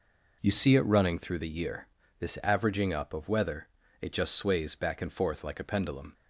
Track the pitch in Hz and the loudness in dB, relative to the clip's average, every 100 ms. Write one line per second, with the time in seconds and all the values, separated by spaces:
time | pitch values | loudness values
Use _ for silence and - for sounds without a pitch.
0 | _ _ _ _ 98 - 139 131 104 104 | _ _ _ _ 2 4 6 6 6 4
1 | 92 85 - 85 80 78 78 - - _ | 4 0 -4 -6 -4 -4 -6 -6 -14 _
2 | _ _ 85 - 101 101 107 98 98 76 | _ _ -6 -2 0 2 2 0 0 -2
3 | 71 80 85 107 92 76 - _ _ _ | -4 -8 -2 0 0 -4 -12 _ _ _
4 | 85 - 90 - 101 90 78 - 85 78 | -8 -2 -2 0 0 0 0 -4 -4 -4
5 | 85 - 90 76 76 - - 104 90 67 | -8 -2 -2 -2 -8 -8 -4 -2 -2 -6
6 | 80 _ | -12 _